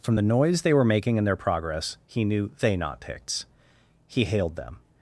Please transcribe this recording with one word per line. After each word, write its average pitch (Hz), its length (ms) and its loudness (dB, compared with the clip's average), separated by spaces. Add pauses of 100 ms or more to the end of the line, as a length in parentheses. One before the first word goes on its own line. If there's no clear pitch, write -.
From 117 140 0
the 104 80 2
noise 139 400 2
they 165 100 2
were 139 120 6
making 113 340 2
in 104 60 2
their 98 120 2
progress 82 680 -4
he 113 180 -2
knew 104 260 0 (100)
they 104 160 2
not 76 260 -6
Picts. - 460 -10 (600)
He 120 200 -2
hailed 87 300 -2
them. 60 240 -14 (220)